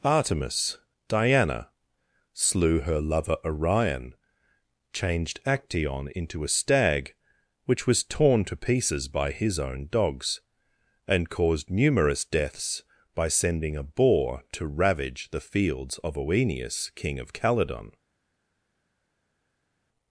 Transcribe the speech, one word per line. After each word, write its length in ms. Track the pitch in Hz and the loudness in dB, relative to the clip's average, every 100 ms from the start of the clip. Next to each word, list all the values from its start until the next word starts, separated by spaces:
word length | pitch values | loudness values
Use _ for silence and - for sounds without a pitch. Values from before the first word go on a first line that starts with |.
Artemis 760 | 147 156 - 82 64 - - - _ _ _ | 4 2 2 -2 -2 -2 -4 -6 _ _ _
(Diana) 600 | 110 117 135 87 58 53 _ _ _ _ _ _ | 2 4 4 4 -2 -8 _ _ _ _ _ _
slew 460 | - - 95 82 80 | -2 0 4 4 4
her 200 | 73 78 | 2 0
lover 380 | 76 78 80 80 | 0 0 0 -2
Orion, 720 | 82 78 80 104 107 65 64 - _ _ _ _ _ _ _ | -2 -2 2 2 2 -2 -8 -18 _ _ _ _ _ _ _
changed 460 | - 92 85 82 - | -4 -2 0 -2 -4
Actaeon 680 | 135 135 _ 85 73 67 69 | -2 -2 _ -2 -2 -4 -8
into 300 | 92 80 82 | -8 -8 -6
a 40 | 76 | -2
stag, 680 | - - 139 98 71 67 _ _ _ _ _ | -2 2 2 4 0 -4 _ _ _ _ _
which 200 | - 127 | -2 0
was 180 | - 117 | 2 0
torn 400 | - - 151 120 | 0 4 4 6
to 100 | 92 | 2
pieces 520 | - - 127 - 73 67 | -4 -2 0 0 -4 -4
by 240 | 71 71 | -2 -4
his 280 | - 110 85 | -2 -2 -2
own 300 | 67 65 71 | -4 -6 -2
dogs, 500 | 113 90 67 - - _ _ _ _ _ _ - | 0 0 0 -6 -8 _ _ _ _ _ _ 0
and 220 | 95 82 | 0 0
caused 400 | - 85 80 - | 0 2 2 0
numerous 560 | 92 147 123 73 69 | 2 4 4 2 0
deaths 560 | - 80 71 - - - _ _ _ | -2 -2 -2 -4 -8 -8 _ _ _
by 140 | - 82 | -4 0
sending 480 | - 90 82 78 | 0 0 0 -2
a 80 | 76 | -6
boar 600 | 69 - 131 85 62 64 - | -6 2 4 4 2 -6 -12
to 120 | - | -8
ravage 640 | 80 73 95 82 67 64 - | -6 0 2 2 -4 -8 -8
the 120 | 76 | -8
fields 580 | - 101 95 65 65 - | -2 0 0 0 -8 -8
of 160 | 76 | -6
Oeneus, 760 | 71 69 101 127 65 60 - - | -4 0 2 2 -2 -6 -8 -10
king 240 | - 80 67 | -6 -6 -6
of 120 | 60 | -10
Calydon. 600 | - 117 120 71 58 52 _ _ _ _ _ _ _ _ _ _ _ _ _ _ _ _ _ _ _ _ _ _ | -2 0 2 0 -4 -12 _ _ _ _ _ _ _ _ _ _ _ _ _ _ _ _ _ _ _ _ _ _